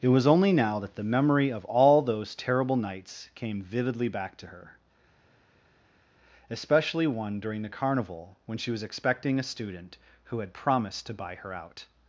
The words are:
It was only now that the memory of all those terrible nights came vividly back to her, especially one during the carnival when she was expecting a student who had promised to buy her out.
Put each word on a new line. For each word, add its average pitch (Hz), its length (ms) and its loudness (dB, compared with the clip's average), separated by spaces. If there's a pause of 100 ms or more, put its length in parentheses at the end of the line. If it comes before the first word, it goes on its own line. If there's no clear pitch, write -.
It 127 60 2
was 127 180 6
only 180 260 6
now 113 280 2
that 98 160 -8
the - 80 -6
memory 139 480 2
of 107 140 -8
all 139 360 6
those 107 320 -2
terrible 127 420 0
nights 98 600 -6
came 107 260 -6
vividly 120 460 -2
back 98 300 -6
to 92 100 -16
her, 87 320 -20 (1700)
especially 156 600 0
one 107 320 -2
during 107 220 -6
the 107 60 -8
carnival 92 680 -4 (100)
when 113 120 -8
she - 120 -6
was 110 140 -4
expecting 135 560 0
a 127 40 -6
student 90 540 -10 (260)
who 117 140 -6
had 98 140 -8
promised 120 560 -2
to 113 60 -10
buy 95 220 -10
her 98 160 -14
out. 82 340 -14 (220)